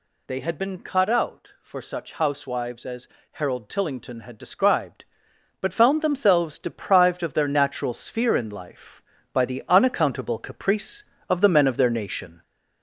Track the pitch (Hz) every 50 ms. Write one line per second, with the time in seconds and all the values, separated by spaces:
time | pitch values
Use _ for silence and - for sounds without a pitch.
0 | _ _ _ _ _ - 131 127 123 160 156 147 190 196 190 175 - - - 185
1 | 185 185 233 240 151 101 - _ _ - _ _ _ - - 135 120 - 147 123
2 | - - - - 160 147 143 - - 135 123 123 120 123 123 113 - 131 123 123
3 | - _ _ _ _ _ _ - 156 139 127 123 110 _ - 202 196 156 135 123
4 | - - 120 117 110 123 117 _ 123 - - - 190 202 175 120 101 87 _ _
5 | - _ _ _ _ _ _ _ _ _ _ _ - 180 - - 226 254 302 311
6 | 311 302 294 262 - 208 180 170 170 156 - - - 165 - - - - 196 180
7 | 180 180 175 - 175 151 143 160 147 143 139 147 139 139 - - 147 127 117 -
8 | - - - 220 240 240 185 135 113 107 101 95 90 85 - - - - - -
9 | _ _ _ _ _ _ _ 135 127 117 127 131 - - 180 196 240 254 - -
10 | 165 139 120 - 117 123 117 110 - - - _ - - 214 208 - - - -
11 | - _ _ _ _ _ 180 175 196 196 170 151 139 135 120 131 131 120 117 113
12 | 104 98 - - 98 82 82 85 _ _ _ _ _ _ _ _